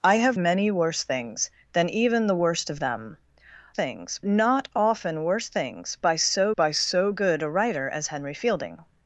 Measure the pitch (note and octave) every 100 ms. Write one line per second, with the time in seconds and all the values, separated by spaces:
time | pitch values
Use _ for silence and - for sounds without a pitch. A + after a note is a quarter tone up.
0 | F#3 A3 B3 G#3+ F3 F#3 G#3 F#3+ E3 D#3+
1 | - C3 A#2 - - _ _ F3 E3+ G#3+
2 | A#3+ A#3 G#3+ F3+ E3+ E3+ - D3 C3+ A2+
3 | A2 D#3 _ _ - - - - D3+ F#2+
4 | - - G3+ G#3 A3 C4+ - A#3 G#3+ A3
5 | F3+ D#3 D#3+ G#3+ - G3+ C3+ F2 F2+ -
6 | E3+ E3 - - G3 G#3+ D#3 D3 - F3+
7 | G3+ G3+ G3 D#3 D#3 E3+ A#3 D#3 C3+ D3+
8 | D3 D3 C#3+ D3 A#3+ F3+ F#2+ E2+ - _